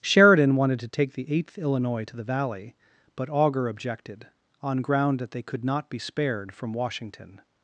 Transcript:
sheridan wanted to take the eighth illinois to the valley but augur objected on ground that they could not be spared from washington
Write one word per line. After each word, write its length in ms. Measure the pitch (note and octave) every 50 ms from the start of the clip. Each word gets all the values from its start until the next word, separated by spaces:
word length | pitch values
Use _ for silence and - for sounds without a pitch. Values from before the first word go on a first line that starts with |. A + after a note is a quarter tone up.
sheridan 540 | - - - G3 G3+ G3+ G3 D#3+ C#3+ C3+ C3+
wanted 240 | C3 C3+ C3+ C3 A#2
to 80 | A#2+
take 260 | A2 - - D3 C3 -
the 180 | - B2+ D3+
eighth 260 | D3 E3 E3 - -
illinois 480 | G#3 E3 C#3+ C#3 B2+ B2 B2 A#2+ A2+ A2
to 120 | - -
the 80 | A#2 G#2+
valley 500 | A2+ B2+ C3+ C#3 B2+ G#2+ F#2+ G2+ B2+ _ _ _ _ _ _ _ _ _
but 140 | - C3 C#3
augur 380 | D3 C#3+ D3+ D3+ C3+ C3 B2+ A#2
objected 580 | A2 G#2 - B2 A2+ - _ - G#2 G#2+ - - _ _ _ _ _ _
on 200 | - C#3 C3+ C3
ground 380 | A#2+ C#3+ C#3+ C#3 C#3+ C#3+ C#3 B2
that 120 | B2 -
they 100 | - A#2+
could 220 | A#2 - - A#2 A2+
not 260 | C3 C#3 D3 D3 _
be 80 | C3+ A2+
spared 560 | - - _ - D3+ C#3 A#2 G#2 G2 G2 -
from 200 | - B2+ A2+ A2
washington 680 | A#2 B2 A#2+ - - A#2+ G#2 - - G2+ F2+ F#2+ - _ _ _ _